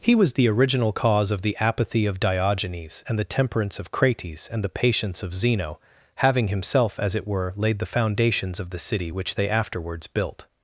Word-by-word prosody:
He 240 Hz, -, +6 dB
was 195 Hz, -, +5 dB
the 125 Hz, -3 st, +4 dB
original 120 Hz, -1 st, +2 dB
cause 105 Hz, -1 st, +2 dB
of 100 Hz, -3 st, -2 dB
the 105 Hz, -1 st, -2 dB
apathy 115 Hz, 0 st, +1 dB
of 95 Hz, -2 st, -3 dB
Diogenes, 90 Hz, -3 st, -1 dB
and 110 Hz, -, -2 dB
the 105 Hz, -, -1 dB
temperance 115 Hz, -6 st, 0 dB
of -, -, -10 dB
Crates, 105 Hz, -, 0 dB
and 115 Hz, -2 st, -5 dB
the 100 Hz, -, -2 dB
patience 105 Hz, -4 st, +1 dB
of 90 Hz, -1 st, -7 dB
Zeno, 95 Hz, -7 st, 0 dB, 0.4 s
having 130 Hz, -5 st, +3 dB
himself, 100 Hz, +3 st, +2 dB
as 100 Hz, -1 st, 0 dB
it 105 Hz, -2 st, -4 dB
were, 95 Hz, -2 st, -3 dB
laid 110 Hz, 0 st, 0 dB
the 110 Hz, -, -4 dB
foundations 110 Hz, -5 st, +1 dB
of 90 Hz, -3 st, -7 dB
the 90 Hz, -1 st, -8 dB
city 90 Hz, -3 st, 0 dB
which 95 Hz, +3 st, -2 dB
they 100 Hz, 0 st, 0 dB
afterwards 90 Hz, -7 st, -3 dB
built. -, -, -5 dB
105 Hz, 195 wpm, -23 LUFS, 95-115 Hz, 0.4 s, He